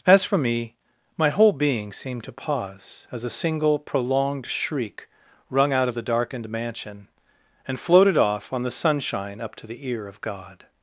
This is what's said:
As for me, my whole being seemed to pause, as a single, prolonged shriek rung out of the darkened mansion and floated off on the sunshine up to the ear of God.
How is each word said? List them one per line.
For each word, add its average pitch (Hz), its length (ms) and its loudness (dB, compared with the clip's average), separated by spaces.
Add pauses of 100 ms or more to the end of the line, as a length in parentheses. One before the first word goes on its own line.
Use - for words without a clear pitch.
As 190 180 8
for - 140 -2
me, 117 360 -2 (420)
my 156 140 2
whole 196 240 6
being 131 400 -2
seemed 127 300 -8
to - 80 -10
pause, 104 800 -6
as 120 120 -6
a 123 60 -4
single, 156 480 0
prolonged 135 680 -2
shriek - 600 -6 (440)
rung 135 200 2
out 131 160 2
of 117 80 -4
the 117 100 -4
darkened 117 460 -2
mansion 110 600 -8 (580)
and 131 120 -6
floated 185 380 6
off 104 360 2
on 123 100 -2
the 123 80 -2
sunshine 113 680 -2
up 113 160 -10
to - 100 -14
the 120 180 -12
ear 113 220 -4
of 98 140 -14
God. 92 440 -10 (180)